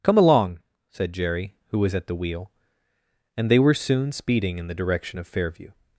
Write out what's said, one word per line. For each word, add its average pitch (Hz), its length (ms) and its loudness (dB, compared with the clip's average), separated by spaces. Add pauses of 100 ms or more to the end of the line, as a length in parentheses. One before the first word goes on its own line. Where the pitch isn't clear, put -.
"Come 208 140 4
along," 120 420 4 (300)
said 87 240 -6
Jerry, 90 420 -4 (120)
who 107 120 -4
was 98 140 0
at 95 140 -6
the 90 80 -6
wheel; 87 360 -8 (880)
and 117 120 -2
they 120 100 8
were 147 140 4
soon 135 380 -2
speeding 101 460 -2
in 85 100 -10
the 85 80 -8
direction 90 440 -4
of 87 100 -10
Fairview. - 440 -8 (260)